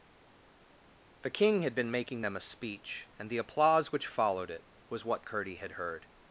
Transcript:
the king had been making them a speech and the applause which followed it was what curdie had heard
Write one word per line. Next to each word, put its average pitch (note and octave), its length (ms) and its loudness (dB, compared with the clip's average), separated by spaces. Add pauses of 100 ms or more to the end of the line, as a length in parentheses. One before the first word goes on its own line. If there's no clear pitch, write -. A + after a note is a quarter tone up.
(1200)
the A#2+ 80 -4
king G3+ 320 4
had C3+ 120 0
been A#2+ 160 0
making A#2+ 320 -2
them G2+ 160 -2
a F#2 40 -4
speech - 800 -10
and G#2+ 100 -10
the A#2 100 -2
applause D#3 540 4
which - 160 -2
followed F#2 440 0
it E2 160 -10 (240)
was G#2+ 140 -6
what A2+ 200 0
curdie G2 320 -4
had F#2 160 -10
heard E2+ 360 -8 (220)